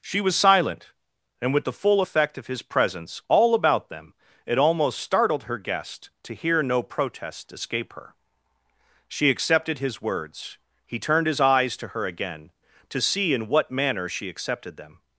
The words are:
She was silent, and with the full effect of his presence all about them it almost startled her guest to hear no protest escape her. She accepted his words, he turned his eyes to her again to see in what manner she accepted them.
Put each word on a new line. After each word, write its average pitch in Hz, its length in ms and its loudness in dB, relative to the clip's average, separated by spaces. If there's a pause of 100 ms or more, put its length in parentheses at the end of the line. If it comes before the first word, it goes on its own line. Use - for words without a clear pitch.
She - 180 -4
was 190 160 0
silent, 180 560 4 (500)
and 131 120 0
with 147 100 2
the 131 80 -2
full 202 300 2
effect 156 380 0
of 127 100 -12
his 127 140 -6
presence 92 640 -2
all 226 260 6
about 156 360 2
them 80 240 -14 (320)
it 120 120 0
almost 151 420 2
startled 180 440 0
her 120 140 -6
guest 90 520 -8 (140)
to 117 100 -12
hear 160 300 0
no 127 180 2
protest - 720 -6
escape - 420 -8
her. - 220 -18 (920)
She 143 220 2
accepted 160 480 0
his 127 240 -6
words, 90 560 -6 (280)
he 123 120 -8
turned 156 300 0
his 147 120 -2
eyes 131 380 4
to 107 120 -10
her 107 160 -4
again 85 440 -8 (400)
to 135 100 -4
see 185 340 0
in 113 140 -2
what 143 220 2
manner 127 400 -2
she 98 200 -8
accepted 87 460 -8
them. 76 240 -18 (180)